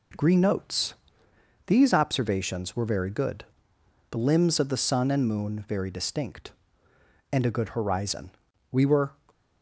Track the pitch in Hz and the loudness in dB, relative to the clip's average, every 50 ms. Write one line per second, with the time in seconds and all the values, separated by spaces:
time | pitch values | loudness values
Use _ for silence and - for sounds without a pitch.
0 | _ _ - - 139 160 185 180 180 196 202 - - _ - - - - - _ | _ _ -6 0 2 4 6 6 6 4 2 0 -4 _ -6 -6 -6 -6 -8 _
1 | _ _ _ _ _ _ _ _ _ _ _ _ _ - 185 247 277 247 190 160 | _ _ _ _ _ _ _ _ _ _ _ _ _ 2 4 4 6 6 4 2
2 | 151 - - - 120 107 101 95 95 - 98 90 90 - - 120 117 107 110 95 | 2 0 0 -2 0 0 0 -2 -2 -4 -6 -6 -8 -6 -4 -4 -2 0 0 -2
3 | 92 95 104 - 139 113 92 98 - _ _ _ _ _ _ _ _ _ _ _ | -2 -2 -4 -4 -4 -4 -6 -10 -16 _ _ _ _ _ _ _ _ _ _ _
4 | _ _ - 117 117 139 156 165 175 170 151 - 139 135 135 127 - - 135 127 | _ _ -6 -2 0 2 4 4 4 2 2 0 -2 -2 -2 -4 -2 -2 0 0
5 | 127 135 139 143 131 113 107 107 104 104 107 107 104 - 107 98 95 95 92 92 | 0 0 0 0 0 0 0 -2 -4 -4 -6 -8 -6 -6 -4 -4 -4 -6 -6 -8
6 | - - - 151 139 98 - - _ - _ _ _ _ _ _ _ _ _ _ | -8 -6 -6 -6 -8 -8 -10 -16 _ -20 _ _ _ _ _ _ _ _ _ _
7 | _ _ _ _ _ _ - 135 123 123 101 120 110 - - 120 107 101 92 95 | _ _ _ _ _ _ -2 0 0 0 0 -2 -4 -2 -4 -4 -2 0 -2 -2
8 | 101 101 - - - 92 _ _ _ _ _ _ _ _ - 131 135 139 147 143 | -2 -6 -8 -8 -10 -16 _ _ _ _ _ _ _ _ 0 2 4 4 4 2
9 | 143 139 - _ _ _ _ _ _ _ _ _ | 2 -2 -6 _ _ _ _ _ _ _ _ _